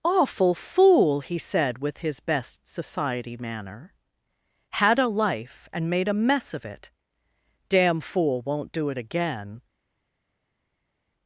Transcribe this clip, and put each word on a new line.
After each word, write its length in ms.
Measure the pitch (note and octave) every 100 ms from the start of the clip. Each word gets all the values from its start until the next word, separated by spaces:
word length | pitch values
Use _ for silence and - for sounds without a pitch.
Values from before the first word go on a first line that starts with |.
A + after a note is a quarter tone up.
"Awful 520 | E4+ F#4+ C#4+ - F#3
fool," 640 | F3 - - F#4+ E4+ E3 C#3+
he 160 | - F3
said 400 | - F#3 C3+ B2
with 220 | C#3+ -
his 200 | D#3+ C#3
best 460 | - D3 - -
society 720 | - - - - C#3+ B2 A#2+ A#2
manner;" 560 | A#2 A2+ G2 G#2+ F#3 _ _ _ _ _ _ _ _
had 280 | - G#3 A#3
a 100 | B3+
life 640 | G#3 G#3+ A#2 B2 - -
and 200 | E3+ E3
made 160 | F3 F#3
a 60 |
mess 420 | G#3 A#3 C#4 -
of 100 | D3
it. 240 | G#2+ G2+ - _ _ _ _ _ _ _ _
Damn 320 | F#3+ F3+ E3
fool 400 | - F#3+ D#3 B2+
won't 300 | B2+ D3 -
do 180 | E3 D3
it 80 | B2+
again." 640 | A2 E3+ E3+ A#2 G2+ A2+ _ _ _ _ _ _ _ _ _ _ _ _ _ _ _ _